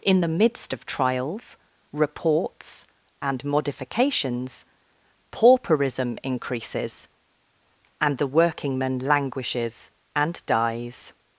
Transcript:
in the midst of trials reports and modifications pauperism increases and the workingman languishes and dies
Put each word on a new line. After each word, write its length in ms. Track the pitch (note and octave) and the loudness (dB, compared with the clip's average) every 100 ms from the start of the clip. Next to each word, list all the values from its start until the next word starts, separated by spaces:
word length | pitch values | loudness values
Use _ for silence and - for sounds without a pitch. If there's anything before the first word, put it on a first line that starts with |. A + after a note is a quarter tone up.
in 220 | G3 F#3+ | 4 2
the 80 | E3 | 2
midst 420 | E3 A3+ A3+ - | 4 2 2 -6
of 140 | B2 - | -6 -6
trials 720 | - C3 B2+ C3 G#3 - - _ _ _ | 0 0 0 -4 -6 -12 -20 _ _ _
reports 920 | D3 D3 - E3 D#3 G3 _ - - - _ _ _ | -2 -2 2 2 2 0 _ -14 -14 -16 _ _ _
and 200 | C#3 C3 | -4 -4
modifications 1200 | C#3 D3 D3+ - C3+ - C#4 - C3 B2 B2+ - - _ _ _ _ _ _ | 0 0 0 -8 -6 0 0 0 -2 -4 -6 -10 -12 _ _ _ _ _ _
pauperism 880 | - A#3 B3+ - D3+ C#3 B2+ B2 A2 | 6 6 6 4 2 2 0 -4 -4
increases 880 | C3+ B2+ - A#2+ - A#2 A#2 - - _ _ _ _ _ _ _ _ _ | -4 -4 -4 -4 -2 -4 -4 -8 -12 _ _ _ _ _ _ _ _ _
and 200 | D3+ C3+ | 0 2
the 80 | C#3 | 2
workingman 720 | C#3+ E3+ - C#3+ C3 C3 B2+ | 4 4 0 -4 -2 -2 -2
languishes 920 | C3 D3 C#3 C3+ B2 B2 A#2 - - _ _ D3 | 2 2 0 -4 -4 -4 -4 -4 -8 _ _ -2
and 280 | D3+ E3+ - | -2 -4 0
dies 640 | A#2 A#2 A#2 A#2+ - - _ _ | 2 2 -2 -8 -8 -10 _ _